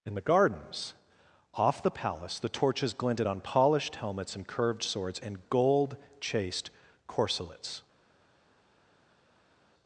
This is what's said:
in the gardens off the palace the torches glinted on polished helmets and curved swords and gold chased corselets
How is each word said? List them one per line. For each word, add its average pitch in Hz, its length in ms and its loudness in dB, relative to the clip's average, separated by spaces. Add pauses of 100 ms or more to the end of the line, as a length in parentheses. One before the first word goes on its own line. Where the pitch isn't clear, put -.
in 104 100 -6
the 98 60 -4
gardens 147 720 2 (580)
off 113 300 4
the 180 80 2
palace 87 480 -6
the 113 100 -4
torches 131 440 0
glinted 117 340 0
on 98 160 -2
polished 139 560 2
helmets 98 400 -6
and 95 100 -8
curved 117 380 -2
swords 92 360 -4
and 101 300 -10
gold 131 480 4 (240)
chased - 500 -2 (380)
corselets - 760 -4 (2000)